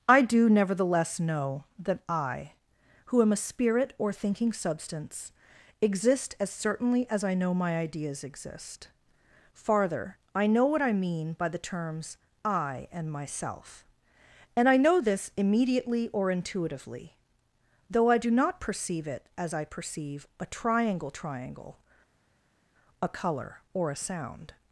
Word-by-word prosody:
I 255 +3 +11
do 230 -2 +6
nevertheless 185 -5 +3
know 145 -4 -2
that 185 0 -2
I, 165 -2 -3 0.5
who 245 -1 +5
am 215 -2 +5
a 205 - +2
spirit 245 +4 +1
or 210 -2 0
thinking 215 +3 -1
substance, 165 -6 -6 0.5
exist 225 +6 +2
as 200 -1 -1
certainly 245 +5 0
as 210 -2 -1
I 195 -2 +1
know 180 -1 +1
my 175 -2 0
ideas 155 -3 -5
exist. 140 0 -13 0.6
Farther, 195 -3 0 0.2
I 200 +2 +2
know 230 +4 +6
what 300 +2 +2
I 270 -4 +3
mean 170 -5 -2
by 170 +1 -2
the 175 - -6
terms 165 -3 -7 0.3
I 165 -11 -2
AND 165 -2 -7
MYSELF; 145 -2 -8 0.7
and 240 +2 +5
I 265 - +9
know 320 +7 +6
this 200 - 0
immediately 235 +3 +2
or 195 -3 0
intuitively, 160 - -6 0.7
though 230 0 +4
I 240 - +7
do 235 0 0
not 305 +10 +3
perceive 185 -6 -4
it 145 - -9
as 170 -2 -5
I 155 -2 -3
perceive 150 -3 -9
a 180 - -7
triangle 215 - 0
triangle, 130 - -10 1.3
a - - +1
colour, - - -5 0.2
or 170 -5 -1
a - - -6
sound. 175 +1 -8
190 Hz, 140 wpm, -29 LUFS, 165-230 Hz, 1.3 s, I